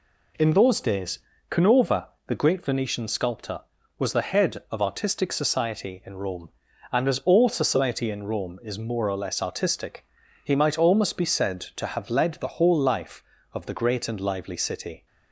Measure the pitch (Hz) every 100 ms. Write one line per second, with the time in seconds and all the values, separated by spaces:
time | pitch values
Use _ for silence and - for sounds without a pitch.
0 | _ _ _ - 156 165 254 220 123 98
1 | 92 - _ _ _ - 185 254 208 95
2 | - _ - 117 151 185 - 135 131 -
3 | 110 - 123 117 - 87 _ _ _ _
4 | 127 123 - 196 170 - _ 104 101 -
5 | 202 - 180 - 143 - 117 110 98 92
6 | - 95 98 90 85 _ _ _ - 123
7 | 131 131 - 190 247 - 147 135 131 -
8 | 113 104 101 107 90 92 113 101 113 120
9 | 104 98 98 - 90 - 180 - 92 -
10 | _ _ _ _ - 143 151 - 170 214
11 | 208 - 170 - 110 92 - - 104 -
12 | 101 123 165 151 131 - 175 165 135 104
13 | 82 - _ _ _ - - 95 117 120
14 | - 104 98 95 92 90 - 98 87 78
15 | _ _ _